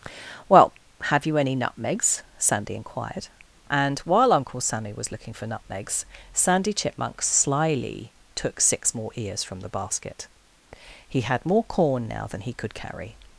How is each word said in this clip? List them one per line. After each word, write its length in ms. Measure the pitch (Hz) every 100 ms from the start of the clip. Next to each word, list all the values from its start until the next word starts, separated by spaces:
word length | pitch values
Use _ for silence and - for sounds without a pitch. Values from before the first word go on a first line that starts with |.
| - - - - -
"Well 240 | 185 - - - _
have 220 | - 147
you 120 | 156 151
any 180 | 135
nutmegs?" 680 | 131 120 - 113 196 - - - -
Sandy 380 | - 104 104
inquired. 540 | 101 - - 110 - - _ - - -
And 300 | 143 139 143
while 340 | 160 196 254
Uncle 280 | 160 127 127
Sammy 320 | - 110 107
was 180 | 117 -
looking 220 | - -
for 120 | 107 110
nutmegs, 600 | 110 - 98 - - - - -
Sandy 400 | - - 185 196
Chipmunk 480 | 202 - - 120 -
slyly 920 | - - - 139 160 139 110 101 113 _ _
took 260 | - - -
six 340 | - - -
more 180 | 120 110 -
ears 280 | 104 98
from 160 | - 95
the 100 | 101
basket. 580 | 101 95 - - - - - _ _ _ - - - -
He 140 | 135
had 240 | 117 127 160
more 180 | 208
corn 440 | - - 156 127 113
now 200 | 110 104
than 120 | -
he 120 | 113
could 200 | 117 107
carry. 440 | - - - 92 - -